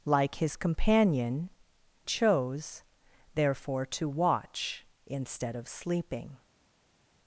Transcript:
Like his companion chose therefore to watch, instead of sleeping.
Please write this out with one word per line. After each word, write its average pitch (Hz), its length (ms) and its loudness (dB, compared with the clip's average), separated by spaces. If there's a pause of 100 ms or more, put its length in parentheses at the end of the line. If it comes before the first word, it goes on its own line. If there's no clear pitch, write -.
Like 143 300 2
his 156 200 -2
companion 165 920 2 (540)
chose 147 800 0 (520)
therefore 135 520 0
to - 220 -4
watch, 143 760 -2 (220)
instead 123 500 -4
of 117 100 -8
sleeping. 143 760 -6 (880)